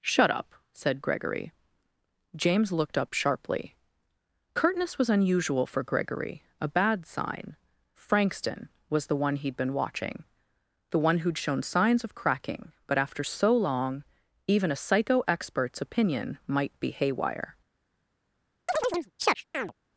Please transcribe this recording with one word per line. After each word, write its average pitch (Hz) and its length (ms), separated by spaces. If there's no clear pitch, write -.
"Shut - 300
up," - 240
said 135 280
Gregory. - 500
James 190 360
looked 160 260
up 131 160
sharply. - 640
Curtness 359 420
was 247 120
unusual 180 560
for 135 180
Gregory, - 600
a 151 80
bad 185 380
sign. - 500
Frankston - 760
was 151 180
the 151 80
one 143 220
he'd 139 180
been 131 180
watching, - 500
the 170 100
one 160 200
who'd 165 180
shown 139 240
signs 226 420
of - 120
cracking, - 580
but 143 100
after 139 260
so 208 340
long, 135 480
even 190 240
a 139 40
psycho 226 520
expert's - 540
opinion 147 640
might 139 320
be 127 120
haywire. - 640